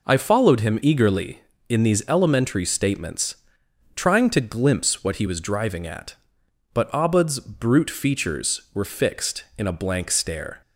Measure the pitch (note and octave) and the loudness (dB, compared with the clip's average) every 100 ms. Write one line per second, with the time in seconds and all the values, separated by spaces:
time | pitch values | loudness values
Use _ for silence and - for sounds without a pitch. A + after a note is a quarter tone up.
0 | - C3+ - A#3 A#3 A#2+ G#2+ A2 C#3+ D3 | 2 0 4 4 6 4 2 2 2 4
1 | G#2+ F#2+ - - _ _ _ A2+ A2+ G#2 | 2 2 -4 -12 _ _ _ 2 2 2
2 | - E3 F3 C3+ B2+ G2+ F2+ - G2 G2 | 0 2 2 2 0 -2 -4 -2 -2 -2
3 | E2 D#2+ - - _ _ _ _ _ - | -8 -6 -8 -8 _ _ _ _ _ -2
4 | F3+ G#3 B3 - A2+ A2+ C3+ A2 - - | 2 4 4 2 -2 0 2 2 -2 -2
5 | G2 F#2 G2+ E2+ D#2+ G2+ A2 F2+ E2+ - | -4 -2 -4 -4 -4 -4 -4 -6 -10 -12
6 | - - _ _ _ _ _ A#2 A2+ C#3 | -16 -20 _ _ _ _ _ -2 0 0
7 | E3+ F3+ E3 C3+ - G#2 A#2 C#3 D#3+ - | 2 2 2 -4 -10 -4 4 4 4 -2
8 | C#3 C3+ F2+ C#2 - - _ G2 G2 - | -2 0 -4 -4 -4 -6 _ -6 -6 -2
9 | A#2+ - - - - - G2+ E2+ F#2+ F#2 | -2 -2 -8 -8 -14 -6 -4 -2 -2 -2
10 | F2 - - D#2 D2 - _ | -2 -4 -4 -8 -10 -14 _